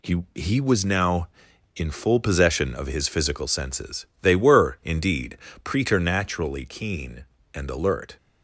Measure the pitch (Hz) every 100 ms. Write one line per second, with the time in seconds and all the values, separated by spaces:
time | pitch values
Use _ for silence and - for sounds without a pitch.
0 | - 87 87 - 78 123 135 117 98 95
1 | 90 90 85 _ _ _ _ - 80 -
2 | 110 120 110 87 87 - 67 60 69 73
3 | 71 82 76 69 65 - 65 - - -
4 | - _ 98 92 127 135 73 - - 80
5 | 95 73 62 - - - - 135 131 101
6 | 85 92 104 - 78 69 64 - 110 85
7 | 64 60 69 _ _ - 67 64 92 76
8 | - - _ _